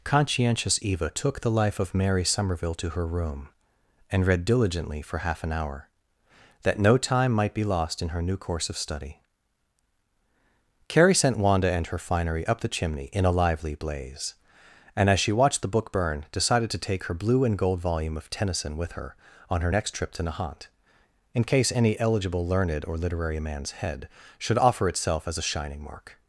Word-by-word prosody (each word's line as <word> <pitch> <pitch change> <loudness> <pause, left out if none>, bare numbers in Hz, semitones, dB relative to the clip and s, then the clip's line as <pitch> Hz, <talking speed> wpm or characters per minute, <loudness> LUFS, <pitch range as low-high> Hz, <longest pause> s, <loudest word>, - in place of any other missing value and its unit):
Conscientious 120 -9 +3
Eva 100 -4 -2
took 140 -2 -2
the 120 - 0
Life 105 -2 +1
of 95 -1 -3
Mary 95 -1 +1
Somerville 90 -4 0
to 85 +1 -6
her 85 +1 -4
room, 80 -4 -5 0.6
and 95 -2 +2
read 90 -2 +3
diligently 85 -9 +1
for - - -7
half - - -4
an 80 - -3
hour, 75 -3 -6 0.7
that - - +1
no 105 +5 +7
time 130 0 +2
might 105 -2 +1
be 110 - -1
lost 90 -5 -1
in 85 - -3
her 85 +1 -5
new 90 +3 -2
course 85 -4 -4
of - - -8
study, 75 0 -7 1.7
Carrie 180 +4 +7
sent 135 -8 +5
Wanda 100 -2 +4
and 85 -2 -2
her 90 - -6
finery 85 -2 -2
up 115 0 +1
the 115 - -3
chimney 80 -10 -4
in 95 - +1
a 90 - +5
lively 80 -4 0
blaze, 75 -2 -7 0.6
and, 100 -1 +4
as 100 -2 +6
she 95 - +3
watched 140 +6 +4
the 95 - -5
book 110 -1 0
burn, 80 -6 -2
decided 115 +3 +2
to - - -2
take 95 -4 -4
her - - -4
blue 120 +10 +2
and 110 -5 +1
gold 95 -1 0
volume 80 -3 -3
of - - -13
Tennyson 90 -8 -3
with 85 +2 -6
her - - -11 0.3
on 85 -2 -1
her 85 0 0
next - - 0
trip - - -6
to - - -5
Nahant, - - -7 0.7
in 120 -2 +2
case 125 +1 +3
any 115 -3 +2
eligible 95 -6 0
learned 90 -5 0
or 80 - -5
literary 85 -2 -3
man's 75 -3 -6
head - - -7 0.3
should - - 0
offer - - +4
itself - - -1
as - - -3
a - - -5
shining 75 0 -4
mark. 75 - -16
90 Hz, 190 wpm, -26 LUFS, 80-110 Hz, 1.7 s, no